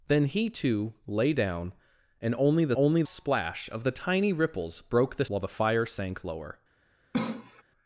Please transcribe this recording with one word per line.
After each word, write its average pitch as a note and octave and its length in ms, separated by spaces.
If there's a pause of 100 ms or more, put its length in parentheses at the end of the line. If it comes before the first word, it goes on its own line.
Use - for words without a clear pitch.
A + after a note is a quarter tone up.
Then D3 180
he, G#3+ 240
too, A2 440 (140)
lay A2+ 260
down, F#2 400 (460)
and A#2 160
only D3+ 300
the B2+ 100
only D3 340
splash G#2 600
of A2+ 140
the B2+ 80
tiny F#3+ 420
ripples G2 480
broke B2 340
the C3+ 140
while G2+ 120
the F#2+ 80
fire A2+ 360
sank F#2 400
lower. D#2+ 340 (1300)